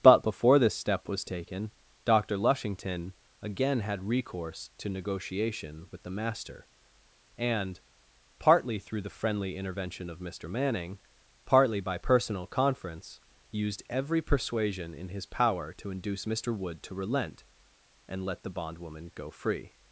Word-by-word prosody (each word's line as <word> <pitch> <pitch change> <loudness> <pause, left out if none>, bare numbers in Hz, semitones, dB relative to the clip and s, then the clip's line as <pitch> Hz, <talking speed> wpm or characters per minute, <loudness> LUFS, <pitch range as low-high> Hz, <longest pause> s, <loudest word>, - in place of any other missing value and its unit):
But 130 -1 +13
before 120 +6 +7
this 115 -5 +5
step - - -1
was - - -2
taken, 95 +4 -6 0.3
Doctor 110 -3 +5
Lushington 95 -5 0 0.3
again 130 +5 +1
had 100 -2 -4
recourse 90 -9 -3
to - - -4
negotiation 95 -3 -3
with - - -13
the - - -11
master; 110 +4 -5 0.7
and, 110 -7 -1 0.6
partly 115 -4 +6
through 105 +1 -6
the 105 - -8
friendly 105 -4 -1
intervention 95 -1 -5
of 85 0 -11
Mister 85 -3 -9
Manning, 110 -6 -1 0.5
partly 130 -6 +6
by 90 -1 -3
personal 105 -5 +3
conference, 130 -12 -1 0.3
used 105 -1 -2
every 140 +6 +1
persuasion 105 - 0
in 90 +2 -9
his 100 +1 -6
power 115 -8 +1
to 100 - -9
induce 100 +2 -4
Mister 110 +2 -1
Wood 90 -6 -6
to - - -9
relent 110 +7 -2 0.7
and 95 +1 -5
let 95 -1 -5
the 95 - -6
bondwoman 85 -1 -8
go - - -9
free. - - -3
100 Hz, 140 wpm, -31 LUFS, 90-115 Hz, 0.7 s, But